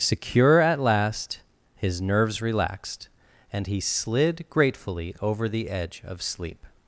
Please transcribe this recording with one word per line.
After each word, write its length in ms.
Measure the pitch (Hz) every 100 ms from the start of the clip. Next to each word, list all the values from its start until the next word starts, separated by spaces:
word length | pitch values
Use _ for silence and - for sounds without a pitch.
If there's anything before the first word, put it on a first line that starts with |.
Secure 580 | - - - 120 135 160
at 200 | 160 151
last, 600 | 127 107 107 - - - _ _ _
his 260 | _ 98 87
nerves 400 | 95 104 110 101
relaxed 680 | 113 110 90 - - - - _ _ _ _
and 160 | 101 98
he 140 | 101
slid 640 | - - - 120 160 165 165
gratefully 640 | 156 139 - - 85 85 -
over 280 | 107 107 113
the 200 | 110 110
edge 340 | 95 85 - 92
of 160 | 90
sleep. 420 | - - 82 - - _